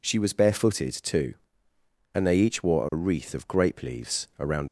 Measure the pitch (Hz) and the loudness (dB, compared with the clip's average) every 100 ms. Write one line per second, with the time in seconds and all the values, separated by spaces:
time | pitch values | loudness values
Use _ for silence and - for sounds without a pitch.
0 | - 110 101 - 104 101 113 - 64 - | -2 0 0 4 4 4 2 2 -6 -6
1 | - 82 65 - _ _ _ _ _ _ | -2 -2 -2 -8 _ _ _ _ _ _
2 | _ - 92 90 110 - 90 80 60 80 | _ 0 2 4 4 2 0 0 0 -2
3 | 92 80 - 67 - 92 90 - 64 60 | 0 -2 -4 -10 -2 2 2 0 -10 -10
4 | 58 - - - 71 76 71 | -8 -8 -8 -8 -4 -2 -2